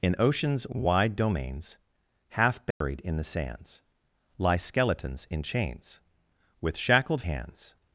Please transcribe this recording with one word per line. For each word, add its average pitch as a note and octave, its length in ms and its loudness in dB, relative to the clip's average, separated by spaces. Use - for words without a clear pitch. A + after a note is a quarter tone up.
In F2+ 160 4
Ocean's C#3+ 520 2
wide G2 480 2
domains, D2 600 -2
Half A#2 360 0
buried C#2 360 -2
in D#2+ 160 -2
the D#2 60 0
sands, - 580 -6
Lie F2+ 180 4
skeletons F2 720 0
in D2+ 140 -2
chains, - 560 -6
With E2 160 -2
shackled C3 440 2
hands. - 540 -6